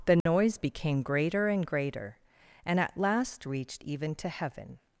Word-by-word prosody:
The 180 - +8
noise 180 +6 +4
became 145 -1 -1
greater 160 +10 +2
and 200 -4 +2
greater, 140 -9 -3 0.5
and 175 +1 +3
at 180 - 0
last 220 - 0
reached 135 -1 -6
even 155 +2 -4
to 185 - -6
heaven. 160 -5 -8
165 Hz, 155 wpm, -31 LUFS, 140-190 Hz, 0.5 s, The